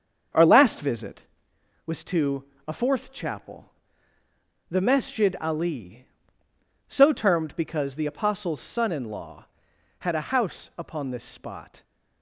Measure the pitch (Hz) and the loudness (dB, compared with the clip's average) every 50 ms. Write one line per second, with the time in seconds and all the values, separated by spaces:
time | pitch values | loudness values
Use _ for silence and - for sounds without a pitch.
0 | _ _ _ _ _ _ - 156 165 165 196 254 285 220 - - 147 143 117 107 | _ _ _ _ _ _ 6 6 8 10 10 8 8 6 2 -2 -4 -4 -2 -2
1 | 113 - - - - _ _ _ _ _ _ _ _ _ _ _ _ - 160 - | -6 -12 -12 -16 -20 _ _ _ _ _ _ _ _ _ _ _ _ -8 -6 -6
2 | - - 185 170 147 139 139 139 139 _ _ _ _ - 156 - 240 262 277 - | -6 -2 0 0 2 2 0 -2 -6 _ _ _ _ -10 -4 -2 0 0 0 0
3 | - - - - 170 147 110 101 - - 98 85 - _ _ _ _ _ _ _ | -2 -10 -14 -8 -6 -6 -6 -6 -10 -14 -16 -16 -16 _ _ _ _ _ _ _
4 | _ _ _ _ _ _ _ _ _ _ _ _ _ _ 165 180 185 233 269 277 | _ _ _ _ _ _ _ _ _ _ _ _ _ _ -2 0 2 4 2 2
5 | - - - - 208 190 175 - - 160 156 156 170 175 151 120 95 90 104 127 | 0 -4 0 2 2 2 2 -2 -4 -4 -2 -2 -2 -2 -4 -6 -10 -12 -18 -20
6 | - _ _ _ _ _ _ _ _ _ _ _ _ _ _ _ _ _ - - | -20 _ _ _ _ _ _ _ _ _ _ _ _ _ _ _ _ _ 6 6
7 | 269 320 - - - 208 175 165 160 151 - - 160 - - 156 143 139 127 147 | 6 6 6 2 2 2 2 2 0 -4 -4 -6 -6 -2 -2 -2 -2 -2 -2 -4
8 | 151 147 - - 214 208 208 - - 180 151 135 - - - 233 233 214 175 143 | -4 -4 -4 -2 -2 -2 -2 -2 -4 -6 -4 -4 -8 -8 -4 -2 -2 -2 -2 -4
9 | 123 110 107 95 85 80 76 76 - _ _ _ _ _ _ _ _ _ _ _ | -4 -6 -8 -8 -10 -10 -14 -18 -20 _ _ _ _ _ _ _ _ _ _ _
10 | - 185 160 156 - - 262 254 226 170 - - - - _ - 175 - - 156 | -6 -4 -4 -4 -4 0 0 0 0 0 -4 -10 -14 -14 _ -12 -12 -8 -6 -6
11 | 143 131 127 117 - - - - - 117 98 85 80 - - - _ _ _ _ | -4 -4 -6 -8 -8 -12 -18 -14 -12 -12 -12 -12 -14 -16 -20 -20 _ _ _ _
12 | _ _ _ _ | _ _ _ _